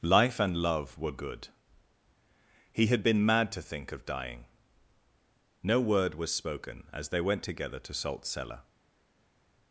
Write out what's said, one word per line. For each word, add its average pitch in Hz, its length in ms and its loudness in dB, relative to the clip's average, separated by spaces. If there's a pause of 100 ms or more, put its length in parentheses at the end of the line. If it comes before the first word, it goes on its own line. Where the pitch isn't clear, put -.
Life 104 360 6
and 92 180 2
love 80 400 0
were 76 140 -2
good. 65 380 -10 (1200)
He 113 160 4
had 113 160 2
been 107 240 4
mad 110 240 4
to 90 100 -6
think 73 300 -10
of 69 160 -10
dying. 62 380 -8 (1160)
No 117 200 2
word 98 340 2
was 80 180 -4
spoken 73 600 -6
as 73 160 -8
they 87 120 0
went 95 240 0
together 69 380 -6
to - 140 -12
Salt - 320 -6
Cellar. 60 380 -8 (1080)